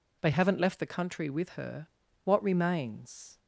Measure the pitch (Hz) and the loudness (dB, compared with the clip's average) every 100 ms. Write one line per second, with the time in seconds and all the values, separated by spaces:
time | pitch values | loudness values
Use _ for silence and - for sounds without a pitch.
0 | _ _ 165 143 185 190 185 - 165 - | _ _ 2 4 2 4 0 0 -6 -4
1 | 180 - 151 143 - - 123 139 156 _ | -6 -4 -4 -4 -6 -6 -8 -10 -14 _
2 | _ _ - 202 202 180 175 170 123 110 | _ _ 2 2 4 2 2 0 -4 -8
3 | 123 - - - | -16 -18 -20 -20